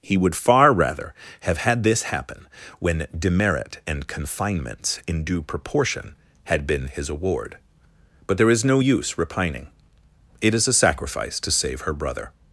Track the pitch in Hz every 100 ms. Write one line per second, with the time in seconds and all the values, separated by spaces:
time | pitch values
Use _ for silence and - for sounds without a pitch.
0 | - 98 92 - - 123 143 113 67 71
1 | - - - - - 85 - 120 110 104
2 | - 71 62 - - - - - 87 82
3 | 73 80 92 90 104 71 - - - 73
4 | 67 - 76 - 104 90 60 52 - -
5 | - 80 80 90 76 - - 147 135 -
6 | - - _ _ - 78 73 71 67 -
7 | 73 76 92 73 - - _ _ _ _
8 | _ _ - 95 113 117 131 135 135 120
9 | - - 80 - 90 62 - _ _ _
10 | _ _ _ _ 110 113 131 123 87 76
11 | 69 - 57 - - - 69 64 - 73
12 | 71 60 - _ _